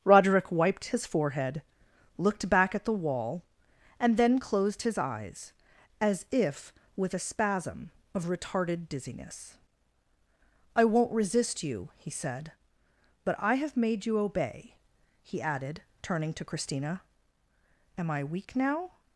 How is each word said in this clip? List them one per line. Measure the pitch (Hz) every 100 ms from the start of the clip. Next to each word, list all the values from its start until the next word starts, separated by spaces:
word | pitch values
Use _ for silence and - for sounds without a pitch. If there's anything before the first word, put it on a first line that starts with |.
Roderick | - 196 190 190 -
wiped | 170 170 -
his | - 233
forehead, | - 170 147 135 131 151 _ _ _ _ _ -
looked | 185 - 185
back | 196 190
at | 208
the | -
wall, | 208 156 127 113 170 _ _ _ _ _ _
and | 240 220
then | 240 254
closed | - 202 202 202
his | 233 202
eyes, | 135 110 101 - - _ _ _ _ _
as | 214 196 -
if | 262 175 - - _ _ -
with | 185
a | 185
spasm, | - - 208 196 165 - - _ _
of | 196
retarded | 170 180 - 190 175 170 165
dizziness. | 143 127 117 - - - - _ _ _ _ _ _ _ _ _ _ _ -
"I |
won't | 226 226 -
resist | 226 196 233 233 -
you," | 151 107 - _
he | -
said. | - 147 123 156 _ _ _ _ _ _ _
"But | - -
I | 208 262
have | 294 247
made | 226 226 220
you | 214
obey," | 208 190 123 - - _ _ _ _ _
he | - 180
added, | 156 139 135 165 _ _
turning | - 165 156
to | -
Christina. | - 160 - 135 147 185 _ _ _ _ _ _ _ _ _ -
"Am | 170
I | 147
weak | 139 175 -
now?" | 254 262 302 359 _ _